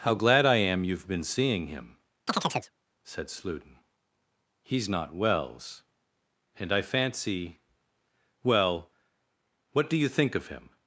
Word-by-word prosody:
"How 115 - +2
glad 120 +7 +6
I 130 -3 +7
am 95 -3 +2
you've 90 0 -5
been 90 -4 -3
seeing 110 - 0
him!" 65 -5 -14 1.1
said - - -10
Sludin. - - -10 0.9
"He's 125 -5 -2
not 85 -6 -4
wells, 105 +4 -2 0.7
and - - -5
I 100 0 +3
fancy.... 100 -8 -2 0.8
Well, 90 -8 +2 0.8
what 150 +1 +2
do 160 - +1
you 145 -3 +2
think 135 0 +1
of - - -4
him?" - - -15
100 Hz, 125 wpm, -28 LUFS, 90-130 Hz, 1.1 s, I